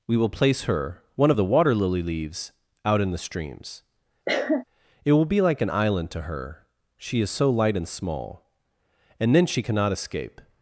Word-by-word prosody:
We 115 - +2
will 115 -1 +2
place 135 +6 +2
her - - -3
one 145 +3 +5
of 150 - +5
the 100 - +2
water 140 - +5
lily 90 -3 0
leaves 80 0 -6 0.3
out 105 -1 +3
in 95 -2 -1
the 85 - -4
streams. 80 -6 -9 1.2
It 145 - +6
will 155 +2 +6
be 200 +5 +2
like 165 -6 +2
an - - +1
island 100 -5 0
to 80 - -8
her, 75 -1 -10 0.3
she 120 - -3
is 100 - -1
so 140 -1 +2
light 110 -4 +2
and 85 -2 -5
small, - - -8 0.8
and 115 +5 +4
then 175 +1 +7
she 125 - -1
cannot 105 -4 0
escape. 95 - -7
105 Hz, 185 wpm, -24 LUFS, 90-130 Hz, 1.2 s, then